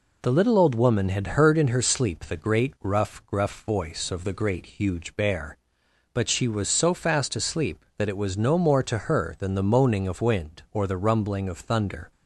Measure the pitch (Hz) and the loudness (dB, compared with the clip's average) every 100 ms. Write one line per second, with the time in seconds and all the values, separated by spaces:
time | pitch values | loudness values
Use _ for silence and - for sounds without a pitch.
0 | _ _ 131 135 226 214 165 113 123 107 | _ _ 0 2 4 6 4 4 2 4
1 | 95 98 92 - 156 156 143 123 - - | 0 -2 -2 4 4 4 2 2 0 0
2 | 117 - - 85 107 110 135 - 98 101 | -2 -2 -8 -6 0 0 0 -4 -2 0
3 | 107 - _ 98 101 - - 104 80 82 | -2 -6 _ -2 -2 -4 -4 -4 -4 -8
4 | - 90 92 87 107 87 - - 101 87 | -6 -6 -6 -4 -4 -4 -8 -4 -2 -2
5 | - - 104 92 76 - _ _ _ _ | -8 -2 -2 -2 -6 -16 _ _ _ _
6 | _ 120 107 - 123 104 92 - 170 180 | _ -4 -2 0 0 -2 -2 0 0 0
7 | 165 156 123 - - 160 120 - _ - | 0 0 -2 -4 -4 -2 -4 -6 _ -4
8 | 104 98 101 92 117 170 165 139 127 - | -4 -2 -4 0 2 2 4 2 0 -4
9 | - 143 82 - 98 98 98 120 135 104 | 0 -2 -2 -6 -4 0 2 4 4 2
10 | 95 87 113 101 76 - - 107 98 92 | -2 -2 0 0 -4 -16 -8 -4 -2 0
11 | 104 113 104 98 95 85 - 113 98 - | 2 2 0 -2 -4 -8 -2 -2 -2 -6
12 | - _ | -14 _